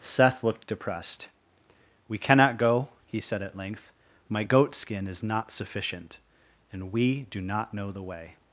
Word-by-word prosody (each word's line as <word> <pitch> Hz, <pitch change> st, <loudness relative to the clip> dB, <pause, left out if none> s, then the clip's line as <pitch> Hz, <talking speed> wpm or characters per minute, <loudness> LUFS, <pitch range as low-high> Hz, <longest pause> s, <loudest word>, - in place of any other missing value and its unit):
Seth 130 Hz, -1 st, +4 dB
looked 115 Hz, 0 st, -1 dB
depressed. -, -, -5 dB, 0.8 s
"We 110 Hz, -2 st, -5 dB
cannot 135 Hz, +1 st, +7 dB
go," 120 Hz, +4 st, +3 dB, 0.2 s
he 110 Hz, -, -5 dB
said 105 Hz, -2 st, -3 dB
at 100 Hz, -1 st, -9 dB
length, 100 Hz, +2 st, -10 dB, 0.4 s
"my 105 Hz, 0 st, -1 dB
goat 130 Hz, +7 st, +5 dB
skin 100 Hz, -4 st, -3 dB
is 90 Hz, 0 st, -7 dB
not 110 Hz, 0 st, -2 dB
sufficient, 85 Hz, -2 st, -5 dB, 0.5 s
and 95 Hz, 0 st, -10 dB
we 125 Hz, +4 st, +1 dB
do 100 Hz, -, -7 dB
not 105 Hz, +5 st, -4 dB
know 100 Hz, -1 st, -6 dB
the 100 Hz, 0 st, -11 dB
way." 85 Hz, -3 st, -13 dB
110 Hz, 160 wpm, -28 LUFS, 95-120 Hz, 0.8 s, cannot